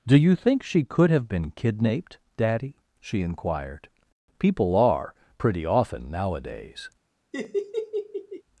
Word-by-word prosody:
"Do 135 +3 +10
you 175 +5 +7
think 250 +8 +2
she 170 -5 +2
could 170 +6 +4
have 135 -8 +2
been 85 -7 -4
kidnaped, 115 +1 -2 0.2
Daddy?" 115 +6 -1 0.2
she 105 -5 -4
inquired. 80 -4 -6 0.5
"People 185 - +2
are, - - +3 0.3
pretty 85 -3 0
often, 65 -4 0
nowadays." 390 - -7
115 Hz, 110 wpm, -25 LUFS, -, 0.5 s, Do